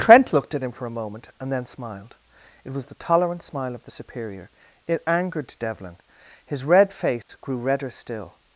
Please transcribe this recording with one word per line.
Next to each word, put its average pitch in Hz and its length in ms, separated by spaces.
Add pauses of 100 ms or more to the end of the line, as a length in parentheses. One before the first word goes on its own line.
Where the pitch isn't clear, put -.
Trent 254 320
looked 147 220
at 131 80
him 123 80
for 120 160
a 117 40
moment 110 380 (100)
and 135 120
then 127 160
smiled. 110 540 (440)
It - 60
was 135 160
the - 100
tolerant 175 460
smile 131 340
of 120 80
the - 80
superior. 104 640 (360)
It 165 200
angered 170 500
Devlin. 98 400 (480)
His 135 200
red 185 280
face 123 420
grew 131 220
redder 135 320
still. 107 480 (180)